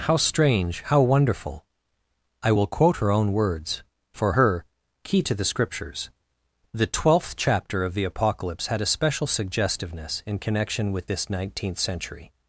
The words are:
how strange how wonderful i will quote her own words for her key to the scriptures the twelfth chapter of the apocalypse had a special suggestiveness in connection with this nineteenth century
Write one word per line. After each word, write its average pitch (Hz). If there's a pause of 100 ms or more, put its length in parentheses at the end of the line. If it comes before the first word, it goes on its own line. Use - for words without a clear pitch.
how 165
strange 110
how 143
wonderful 127 (800)
i 113
will 101
quote 165
her 104
own 104
words 90 (300)
for 101
her 101 (360)
key 196
to -
the 101
scriptures - (600)
the 110
twelfth -
chapter 98
of 92
the 101
apocalypse 92
had 107
a -
special 151
suggestiveness 92
in 104
connection 104
with 92
this -
nineteenth 95
century - (160)